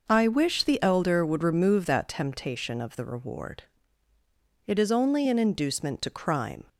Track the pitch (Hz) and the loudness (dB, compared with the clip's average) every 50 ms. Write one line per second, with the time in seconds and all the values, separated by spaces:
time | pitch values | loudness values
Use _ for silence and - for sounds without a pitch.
0 | _ - 220 220 226 226 226 285 320 349 - - - - 285 - - 190 185 185 | _ 2 2 4 4 4 4 2 2 2 0 0 2 2 2 2 4 4 4 4
1 | 175 180 175 175 170 156 156 156 165 170 160 170 180 196 208 202 175 156 139 117 | 2 2 2 2 2 0 0 0 0 2 2 4 4 4 4 2 2 2 0 0
2 | - - - - 151 139 131 - - 143 123 113 - - 117 120 120 113 - - | 0 -4 -6 -4 -4 -4 -4 -6 -8 -8 -6 -6 -6 -6 -6 -6 -6 -8 -8 -10
3 | 120 117 123 120 127 117 - - - - - - - _ _ _ _ _ _ _ | -8 -8 -8 -10 -8 -10 -10 -8 -10 -12 -12 -16 -18 _ _ _ _ _ _ _
4 | _ _ _ _ _ _ _ _ _ _ _ _ _ - 208 202 214 202 226 240 | _ _ _ _ _ _ _ _ _ _ _ _ _ -2 0 0 2 2 2 2
5 | 262 269 285 294 285 269 240 233 226 214 175 151 147 139 135 - - 143 127 - | 2 2 2 2 2 2 2 4 2 2 2 0 -2 -2 -2 -4 -4 -4 -4 -4
6 | - 127 _ - - - 160 139 113 107 65 55 - _ _ | -8 -8 _ -6 -2 -2 -2 -2 -2 -6 -8 -12 -16 _ _